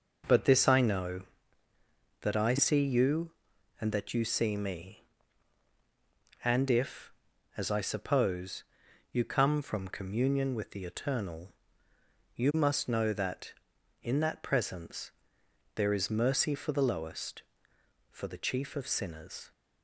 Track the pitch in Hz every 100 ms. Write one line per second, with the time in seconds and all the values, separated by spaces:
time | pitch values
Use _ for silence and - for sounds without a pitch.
0 | _ _ - 120 - 131 - 131 120 98
1 | 90 92 - _ _ _ _ _ _ _
2 | _ _ 107 107 110 127 - 147 139 120
3 | 131 156 170 _ _ _ _ _ 110 104
4 | - 120 113 - 113 104 101 85 90 101
5 | _ _ _ _ _ _ _ _ _ _
6 | _ _ _ - 120 123 135 120 135 -
7 | - - _ _ _ - 95 104 - 101
8 | - 139 107 90 92 - - _ _ -
9 | _ 123 117 - 139 151 - 104 92 -
10 | 95 107 135 139 135 120 98 101 92 -
11 | - 127 95 82 92 _ _ _ _ _
12 | _ _ _ - 127 160 147 139 - 113
13 | 110 104 95 - - - _ _ _ _
14 | 117 139 156 165 - 135 - 87 82 -
15 | - _ _ _ _ _ _ - 104 101
16 | - 110 120 135 - 143 - 143 131 90
17 | 80 - - - _ _ _ _ _ _
18 | _ - 95 87 - 127 143 147 - -
19 | 95 80 87 - - _ _ _